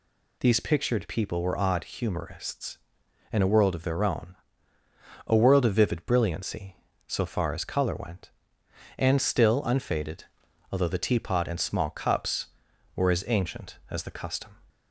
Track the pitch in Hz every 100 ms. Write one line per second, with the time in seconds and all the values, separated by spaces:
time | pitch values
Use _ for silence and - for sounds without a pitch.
0 | _ _ _ _ 127 113 - 147 - 113
1 | - - 101 87 90 90 95 87 - -
2 | 113 85 - 82 - - - - _ _
3 | _ _ _ 107 95 110 98 87 85 82
4 | 101 82 85 - _ _ _ _ _ _
5 | - - - 113 120 139 120 98 104 82
6 | - 123 107 85 - 82 98 - _ _
7 | _ - 90 - 80 76 - - 123 -
8 | 78 87 - _ _ _ _ - - -
9 | 131 139 - - 110 123 117 131 - 78
10 | 78 80 - _ _ _ _ 92 85 87
11 | - 120 - 90 82 85 - 95 76 -
12 | - 104 - - - _ _ _ _ -
13 | 92 90 95 110 90 - - - - -
14 | - - - - - 101 - _ _